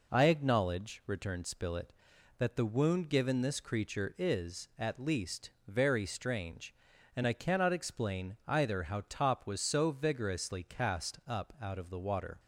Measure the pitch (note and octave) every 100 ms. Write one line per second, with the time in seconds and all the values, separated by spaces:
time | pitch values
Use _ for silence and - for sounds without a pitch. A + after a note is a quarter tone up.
0 | _ B2 D3+ D#3+ C#3 A#2 F2+ F2 G#2+ -
1 | - G2 G2+ F2+ F2 - F2+ E2+ F2 _
2 | - - - - A#2+ - A2+ A#2 D3+ F3+
3 | D#3 C#3+ B2+ C3 B2+ - - A#2 G2+ -
4 | G2 - F3+ A2 E2+ F2 - - A2+ -
5 | C#3 D3 F2 - - _ - G2+ C#3 A#2+
6 | G2 - B2 A#2 E2+ - - _ _ -
7 | - - A#2+ A#2 - F#3+ F3+ F3 - -
8 | G#2+ F#2 F#2 G#2 - D3+ C3 F#2+ E2 G#2
9 | - - C#3 B2 - G2 - D3 D#3+ C3+
10 | D#3 C3+ G#2 F2 - F#2+ F2 - A#2+ F2
11 | - - - A2 F2 - G2+ F#2+ F2 F#2
12 | F#2+ G2 F2 E2